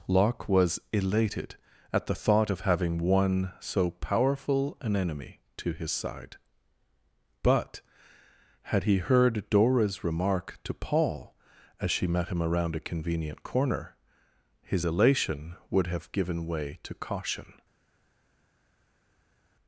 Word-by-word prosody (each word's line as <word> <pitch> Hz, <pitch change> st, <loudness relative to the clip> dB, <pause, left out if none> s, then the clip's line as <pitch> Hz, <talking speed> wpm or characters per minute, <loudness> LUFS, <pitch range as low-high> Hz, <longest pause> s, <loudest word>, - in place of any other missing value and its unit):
Locke 100 Hz, +6 st, +2 dB
was 90 Hz, -4 st, +4 dB
elated 105 Hz, +1 st, 0 dB, 0.4 s
at -, -, +1 dB
the -, -, 0 dB
thought 105 Hz, 0 st, +3 dB
of 95 Hz, -2 st, -2 dB
having 90 Hz, -3 st, +1 dB
won 95 Hz, +1 st, +2 dB
so 90 Hz, -3 st, 0 dB
powerful 135 Hz, -, 0 dB
an 110 Hz, -6 st, -1 dB
enemy 80 Hz, -8 st, -4 dB, 0.2 s
to 85 Hz, -, -3 dB
his 80 Hz, -1 st, -5 dB
side. -, -, -5 dB, 1.1 s
But, -, -, +2 dB, 0.8 s
had -, -, 0 dB
he 100 Hz, -2 st, +3 dB
heard 125 Hz, -1 st, +3 dB
Dora's 110 Hz, -1 st, +4 dB
remark 90 Hz, +3 st, -1 dB
to -, -, -4 dB
Paul -, -, -1 dB, 0.5 s
as -, -, -1 dB
she 90 Hz, -, +1 dB
met 85 Hz, 0 st, 0 dB
him 85 Hz, -4 st, -1 dB
around 85 Hz, 0 st, 0 dB
a 80 Hz, -, -3 dB
convenient 80 Hz, -2 st, -4 dB
corner, 130 Hz, -1 st, -1 dB, 0.7 s
his 90 Hz, -2 st, -1 dB
elation 85 Hz, -, +2 dB
would 95 Hz, -2 st, +2 dB
have 85 Hz, -2 st, -5 dB
given 85 Hz, -4 st, -2 dB
way 75 Hz, -4 st, -4 dB
to -, -, -8 dB
caution. -, -, -6 dB
95 Hz, 120 wpm, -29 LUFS, 85-105 Hz, 1.1 s, was